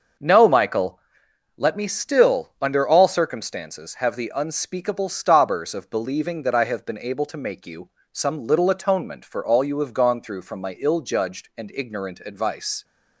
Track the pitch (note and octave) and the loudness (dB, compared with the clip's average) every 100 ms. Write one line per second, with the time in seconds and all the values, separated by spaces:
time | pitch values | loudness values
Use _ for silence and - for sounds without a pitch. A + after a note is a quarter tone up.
0 | _ _ D3 G3+ A3 B2+ G#2 G#2+ F#2 - | _ _ 4 8 8 6 4 0 -2 -6
1 | _ _ _ _ _ _ C#3 G3+ G#3 - | _ _ _ _ _ _ -2 0 -6 -6
2 | - C#4 F3+ F#2+ D#2+ _ C3+ C#3 C3 E3 | 0 4 4 4 -4 _ -2 0 4 6
3 | F#3 - D#3+ A#2 - F#2+ D#2 D#2 D#2+ - | 6 4 -2 -4 -8 -10 -12 -14 -14 -4
4 | B2 A#2 A#2 C3+ D#3 - - F#3 F3+ G3+ | -4 -2 -6 -6 -4 -6 -6 -6 -6 -4
5 | G3 - - D#3+ A2+ F2+ E2 G2+ - A2+ | -6 -4 4 6 6 0 -6 -10 -6 -6
6 | A#2 C#3+ D3+ E3 B2+ A#2 A2+ A#2 - G#2+ | -4 -4 -4 -4 0 0 0 -2 -6 -8
7 | B2 C3 D3 D#3 A#2+ F2+ F2 E2 F2+ _ | -6 -6 -6 -6 -8 -8 -12 -14 -16 _
8 | _ - C#3+ D#3 A#2 D#3 F3+ F#3 - F#3+ | _ -6 -4 -4 0 2 2 0 0 0
9 | A2 C#2+ - G#2 - A#2 C#3+ C#3+ C#3 A#2 | -2 -12 -10 -8 2 2 2 -4 -4 2
10 | B2 A#2+ - F#2+ - G2+ F#2+ F#2 C#3 E3 | 2 2 -6 -10 -8 -8 -8 -2 0 0
11 | B2 A2 F#2 F#2 _ - G#2+ - B2 G#2 | 0 -2 -2 -6 _ -14 -10 -10 -8 -8
12 | G2 F#2 G#2 G2 G#2+ - - - _ _ | -8 -10 -14 -6 -6 -4 -8 -10 _ _
13 | _ _ | _ _